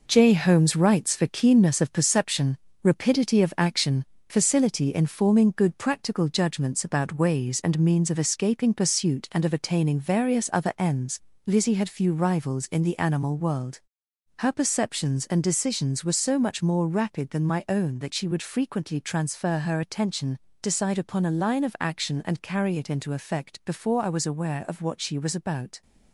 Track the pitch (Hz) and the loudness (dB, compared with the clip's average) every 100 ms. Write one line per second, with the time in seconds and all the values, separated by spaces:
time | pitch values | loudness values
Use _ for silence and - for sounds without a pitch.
0 | - 233 233 185 180 170 160 160 190 190 | 4 6 6 6 6 6 6 4 4 4
1 | - - 165 - 240 247 180 - 156 - | 0 -2 -2 2 6 6 6 2 -2 0
2 | - 214 - - 135 139 - _ 190 170 | 2 2 0 -2 -2 -2 -10 _ 0 2
3 | 226 262 240 220 180 - 175 - 147 135 | 2 2 2 2 2 2 0 0 0 -2
4 | - - _ 214 - 277 247 - 139 - | -4 -16 _ -2 2 2 2 0 -2 0
5 | 160 - 202 220 214 - 190 - 254 277 | 0 2 4 6 4 4 0 0 -4 -4
6 | - 208 160 190 170 - 131 127 - 147 | -6 -2 -2 0 -2 0 -4 -4 -2 -2
7 | 135 147 175 147 123 127 170 156 165 170 | -2 0 0 0 -2 -2 -2 2 4 4
8 | 170 160 156 - 196 226 247 208 180 - | 2 0 -2 0 -2 2 0 2 0 0
9 | 185 135 - 175 165 156 - 175 156 143 | 0 -2 -4 -2 0 -2 -2 0 2 0
10 | 139 202 254 247 - 180 - - 180 135 | 0 0 2 0 0 -2 -2 -2 0 0
11 | 127 - - - - 208 220 196 202 - | -4 -8 -14 -10 0 2 2 0 -2 0
12 | 185 160 180 180 143 131 - 165 170 170 | 0 2 2 0 -2 -4 -2 0 0 0
13 | 165 147 143 147 165 139 127 - _ _ | 0 0 -2 -2 -2 -2 -6 -12 _ _
14 | _ _ _ - 247 262 269 - 214 - | _ _ _ -4 -2 0 -2 0 -2 -2
15 | 147 135 - 175 185 165 269 233 139 135 | -2 -2 0 0 2 0 -2 -2 -2 -2
16 | 170 170 - 269 226 - 170 175 170 185 | -2 -2 0 0 0 0 0 2 0 0
17 | 220 - 139 156 160 170 - 202 170 127 | -2 -4 -4 -2 0 -2 -2 -2 -2 -4
18 | 143 - 185 170 - 247 269 202 160 151 | -6 -6 -2 -4 -4 -4 -2 -4 -4 -6
19 | - 165 156 - 180 165 160 160 160 - | -4 -2 -2 -4 -2 -2 -2 -4 -4 -4
20 | 208 - 135 131 _ _ - - 196 196 | -4 -2 -6 -6 _ _ -6 -2 -2 -2
21 | 175 190 180 160 196 262 277 - 165 165 | -2 -2 0 0 0 0 -4 -4 -6 -4
22 | - 143 170 175 - 190 196 170 143 143 | -4 -4 -4 -6 -4 -2 -2 -2 -4 -6
23 | 147 143 - 165 - - - 170 226 240 | -4 -8 -4 -6 -6 -12 -10 -6 -2 -2
24 | 190 165 156 147 170 143 - 175 160 - | -2 -4 -4 -4 -4 -4 -6 -6 -8 -6
25 | - 143 156 175 190 143 127 - _ _ | -6 -4 -4 -6 -6 -6 -8 -16 _ _
26 | _ | _